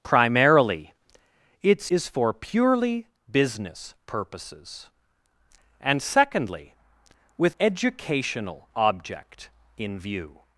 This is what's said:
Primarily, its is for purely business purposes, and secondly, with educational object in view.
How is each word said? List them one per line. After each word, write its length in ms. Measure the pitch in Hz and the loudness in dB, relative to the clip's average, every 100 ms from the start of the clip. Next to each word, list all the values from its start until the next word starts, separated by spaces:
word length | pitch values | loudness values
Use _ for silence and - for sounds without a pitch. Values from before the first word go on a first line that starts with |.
Primarily, 880 | - 127 120 123 139 156 117 82 76 _ _ _ _ _ _ _ | 4 4 4 6 6 6 4 -2 -8 _ _ _ _ _ _ _
its 300 | 196 202 - | 2 2 0
is 200 | 180 - | -2 -2
for 240 | 139 113 | -2 -2
purely 720 | - - 220 254 254 240 233 - _ _ | -2 -4 0 2 2 -2 -6 -10 _ _
business 640 | 135 135 107 95 - - _ - | 0 0 -2 -12 -12 -20 _ -10
purposes, 840 | 110 95 92 - 76 80 - - _ _ _ _ _ _ _ _ _ | -8 -8 -14 -16 -20 -20 -20 -20 _ _ _ _ _ _ _ _ _
and 200 | 135 143 | -2 -2
secondly, 720 | - 269 277 202 110 85 147 _ _ _ _ _ _ - | 2 2 2 0 -6 -10 -14 _ _ _ _ _ _ -2
with 200 | 175 - | -2 0
educational 1080 | 214 180 247 247 - 143 123 123 101 73 _ | -2 0 -4 -4 -4 -4 -4 -6 -8 -12 _
object 760 | 117 107 92 - 82 - - - _ _ - | 0 0 0 -10 -14 -14 -20 -20 _ _ -10
in 220 | 104 98 | -8 -8
view. 420 | 98 98 78 69 _ | -8 -8 -10 -18 _